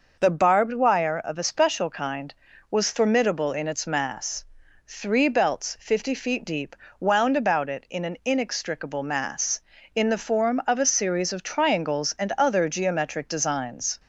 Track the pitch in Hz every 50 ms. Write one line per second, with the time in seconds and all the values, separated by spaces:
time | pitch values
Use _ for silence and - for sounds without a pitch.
0 | _ _ _ _ - 185 170 151 185 180 185 196 226 226 247 233 254 240 202 175
1 | 165 156 156 165 - - 156 165 170 - - - 311 311 - - 185 160 - -
2 | 143 135 139 139 139 143 - _ _ _ - - _ _ - 214 208 - - -
3 | 226 214 220 247 240 214 175 156 151 147 139 147 151 156 156 - - 165 156 143
4 | 139 127 117 - - - - - - - - - - _ _ - _ - - -
5 | - 202 214 247 285 302 240 240 196 156 131 - - - - - - - 226 214
6 | - 269 262 - - 247 247 240 - - 165 147 139 - - _ - - - _
7 | 180 196 202 208 226 254 269 294 233 196 170 156 143 139 139 - _ _ - 180
8 | 175 165 175 - _ 254 262 262 240 - - - - - 160 - - 143 143 143
9 | 139 147 147 139 135 82 - - - - - - _ _ _ - - - _ 220
10 | 220 220 226 208 - - 226 220 226 233 247 254 - - 247 247 269 - - -
11 | 208 185 180 175 180 180 196 185 _ - - - 311 311 233 170 160 151 147 147
12 | 151 - - - 202 202 226 - 277 285 208 190 170 156 160 185 185 185 175 160
13 | 151 - - 156 151 _ 165 156 - 156 143 139 127 120 - - - - - -
14 | _